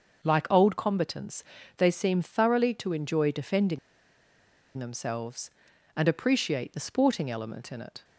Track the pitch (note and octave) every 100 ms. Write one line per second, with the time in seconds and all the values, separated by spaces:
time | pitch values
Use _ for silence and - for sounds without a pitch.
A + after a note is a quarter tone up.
0 | _ _ D#3 D#3 - F#3 G3+ - G#3 G3
1 | D#3+ - C3+ - - - - - F3+ F3
2 | G3 F#3 E3+ - A3+ A#3+ A#3+ A3+ F#3+ D#3+
3 | C#3+ D#3+ D3+ D3 C3+ G3 G3 D3+ _ _
4 | _ _ _ _ _ _ _ C3 A#2+ A#2+
5 | B2+ A#2 A#2 - - _ _ _ _ -
6 | D#3 D#3+ B3 C4 - C#3 - - - -
7 | C4+ - C#3 A2+ A2+ A#2+ - A#2 - -
8 | _